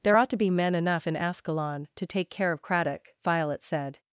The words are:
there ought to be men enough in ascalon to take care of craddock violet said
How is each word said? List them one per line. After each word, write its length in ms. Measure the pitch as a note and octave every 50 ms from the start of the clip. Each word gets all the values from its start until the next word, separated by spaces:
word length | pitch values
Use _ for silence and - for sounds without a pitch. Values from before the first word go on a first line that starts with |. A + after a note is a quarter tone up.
| -
there 140 | G#3 G#3
ought 140 | A3 B3+ -
to 80 | -
be 140 | F#3+ A3 F#3+
men 240 | F3+ F3 F3 F3+ F3+
enough 320 | E3+ E3+ F3 F3 E3 -
in 100 | E3+ D#3+
ascalon 720 | D3 E3+ F3 F3+ - _ - D#3+ D#3 D3+ D3 D3 C#3+ D3 - _
to 100 | - F#3+
take 240 | - - G3 F3+ _
care 240 | - - G3 F3+ E3
of 100 | D3
craddock 540 | - - F#3+ F3 E3 D3 C#3 - _ - _ _ _
violet 400 | F3+ E3+ E3 D#3 D3 C#3+ - -
said 360 | - F3 D3+ C#3 C#3 C#3 _ _ _ _